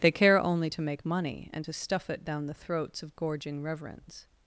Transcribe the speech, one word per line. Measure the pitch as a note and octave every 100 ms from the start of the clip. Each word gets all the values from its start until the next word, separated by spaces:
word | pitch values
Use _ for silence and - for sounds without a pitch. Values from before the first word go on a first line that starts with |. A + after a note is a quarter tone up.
They | E3+
care | - G3+ G3
only | F3 E3+ D#3+
to | -
make | D3+ D3
money | D#3+ F3+ D#3 - -
and | D#3
to | D#3
stuff | D#3 - F#3 -
it | -
down | - D3 D3
the |
throats | D#3 - E3 D3+ -
of | D#3 -
gorging | D#3+ D3+ D3 C#3+
reverends. | D3+ D#3+ C#3+ - - - - _